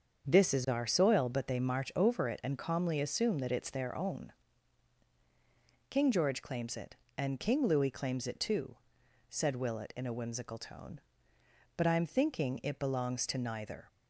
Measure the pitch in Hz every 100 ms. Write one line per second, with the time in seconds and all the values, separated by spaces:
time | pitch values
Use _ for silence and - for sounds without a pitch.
0 | _ _ 139 175 190 139 123 120 120 -
1 | 196 196 123 135 131 127 127 127 131 -
2 | 208 240 127 107 131 139 - 165 180 151
3 | 143 - 233 160 127 123 - 131 127 -
4 | 190 143 - _ _ _ _ _ _ _
5 | _ _ _ _ _ _ _ _ _ 269
6 | 285 196 147 131 - 123 117 113 - -
7 | _ - 139 135 - 285 240 151 139 -
8 | 131 127 120 - - 208 - - _ _
9 | _ _ _ - 151 127 123 110 107 -
10 | 127 117 117 117 120 113 - - - -
11 | _ _ _ _ _ _ _ - 165 165
12 | 170 - 302 - 135 131 147 139 139 131
13 | 123 127 - 131 120 110 107 - - _